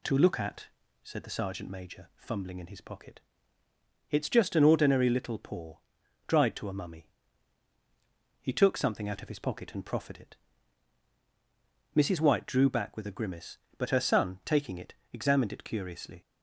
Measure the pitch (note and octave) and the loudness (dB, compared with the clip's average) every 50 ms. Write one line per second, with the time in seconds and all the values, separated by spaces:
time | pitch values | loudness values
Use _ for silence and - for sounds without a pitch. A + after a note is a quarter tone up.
0 | _ - C3+ C3+ D#3 F3+ - - G#2 G#2 - - - - _ _ _ _ _ _ | _ 0 4 4 4 4 4 0 -4 -6 -6 -12 -20 -20 _ _ _ _ _ _
1 | _ - - G#2+ - - - - G#2+ F#2+ F#2+ - G#2 F#2+ F#2+ F#2+ F#2 F2+ - - | _ -10 -10 -10 -10 -6 -4 -4 -4 -4 -4 -8 -8 -10 -10 -10 -10 -12 -14 -16
2 | F#2 _ _ _ - - A#2 G2+ F#2+ F#2 F2+ F2+ F2 E2+ G2+ F#2+ - - G#2 - | -18 _ _ _ -8 -6 -4 -4 -4 -6 -6 -8 -10 -10 -12 -16 -12 -14 -14 -14
3 | - - - - _ _ _ _ _ _ _ _ _ _ _ _ _ _ _ _ | -14 -20 -20 -20 _ _ _ _ _ _ _ _ _ _ _ _ _ _ _ _
4 | _ _ - D3+ D3+ - - A#3+ G3 - - E3 C#3+ D3+ D#3+ D3+ D#3 C#3 C#3 C3 | _ _ -2 -2 -2 4 2 4 2 4 4 6 8 8 8 8 6 4 4 4
5 | B2+ B2 A#2+ B2 - - A#2 G#2+ - - A2 F2+ E2 D#2+ D2+ _ _ _ _ _ | 4 4 2 0 -2 -4 -6 -6 -6 -8 -8 -8 -8 -10 -14 _ _ _ _ _
6 | _ _ _ _ _ - - D#3 C3+ A2+ - - - G2 F#2+ G2 F2+ E2+ E2 D#2+ | _ _ _ _ _ 0 2 4 4 2 0 -4 -8 -6 -6 -6 -8 -8 -12 -14
7 | - _ _ _ _ _ _ _ _ _ _ _ _ _ _ _ _ _ _ _ | -16 _ _ _ _ _ _ _ _ _ _ _ _ _ _ _ _ _ _ _
8 | _ _ _ _ _ _ _ _ _ B2+ B2 - G3 G3 - - - A#2+ G#2 - | _ _ _ _ _ _ _ _ _ -4 2 4 4 4 4 2 -2 -2 -2 -2
9 | G#2 G#2 G2+ - - - A2 - - C3+ A2+ - - - - G2+ F#2 - - A2 | -4 -4 -4 -6 -6 -12 -12 -4 -4 -4 -4 -4 -10 -8 -8 -8 -6 -4 -4 -6
10 | - - - - - _ - _ _ _ _ _ _ _ _ _ _ _ _ _ | -4 -6 -14 -14 -14 _ -20 _ _ _ _ _ _ _ _ _ _ _ _ _
11 | _ _ _ _ _ _ _ _ _ _ _ _ _ _ _ _ _ _ _ D3+ | _ _ _ _ _ _ _ _ _ _ _ _ _ _ _ _ _ _ _ 2
12 | C#3+ - F#3+ C#3+ D#3 D3+ A#2 F#2+ - - - B2+ C#3 C3 - A#2+ G2+ - - - | 4 4 2 4 4 4 4 4 0 0 2 4 4 4 2 0 -4 -4 -8 -8
13 | G2 G#2 F#2+ - A2+ F#2+ F2 E2 - - - _ _ _ _ _ B2+ - C#3 B2 | -8 -8 -6 -4 -4 -4 -6 -8 -12 -16 -18 _ _ _ _ _ -2 0 0 0
14 | - - A3 G3 B2 F2+ F#2 - _ - D#3 D3 C#3+ - F#2 F2 F2+ - - _ | 2 2 2 2 2 0 -6 -10 _ 0 0 0 0 -2 -10 -10 -10 -14 -18 _
15 | _ _ - A2 - C#3+ C#3 C#3 B2 G2 - - - - - G#2+ F#2+ F2+ F2 - | _ _ -14 -4 0 2 2 2 2 0 -4 -10 -8 -6 -6 -4 -4 -6 -10 -12
16 | - - F2+ F#2 _ _ _ _ | -14 -16 -16 -18 _ _ _ _